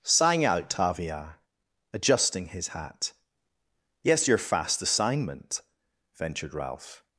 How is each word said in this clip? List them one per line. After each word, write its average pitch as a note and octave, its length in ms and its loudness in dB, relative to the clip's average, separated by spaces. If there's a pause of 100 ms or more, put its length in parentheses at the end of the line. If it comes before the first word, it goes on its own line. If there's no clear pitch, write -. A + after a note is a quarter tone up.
sang E3+ 400 4
out F2 260 2
Tavia, E2 680 -2 (580)
adjusting G#2 540 2
his F2 220 -8
hat. - 440 -8 (920)
"Yes, D#3 240 4
your A#2+ 120 6
fast - 440 -2
assignment," G#2+ 800 -2 (520)
ventured D#2 400 -8
Ralph. C2 500 -10 (140)